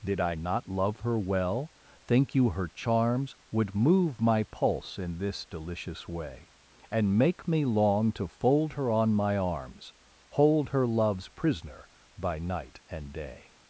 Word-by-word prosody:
"Did 100 0 -2
I 90 -2 +1
not 85 +3 -3
love 95 +3 -2
her 115 0 0
well, 95 - -1 0.3
think 130 +3 +2
you 130 -3 +5
her 95 -4 -4
charms 115 - 0 0.2
Would 110 -3 -1
move 155 - +3
my 115 -1 +3
pulse - - -2
in 85 -3 -6
this 100 +1 -4
delicious 85 +1 -9
way, 85 -3 -10 0.4
And 105 -2 +2
make 170 +8 +2
me 160 -3 +2
long 105 -2 +3
to 100 -4 -5
fold 145 - +2
her 135 -4 -1
on 110 0 +3
my 100 -1 +1
arms, 90 -6 -5 0.4
Hold 150 0 +4
her 135 -2 +2
love's 110 -5 0
prisoner - - -4 0.3
by 90 -4 -3
night 85 -5 -7
and 75 -3 -10
day? 70 -4 -12
105 Hz, 160 wpm, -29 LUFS, 90-120 Hz, 0.4 s, you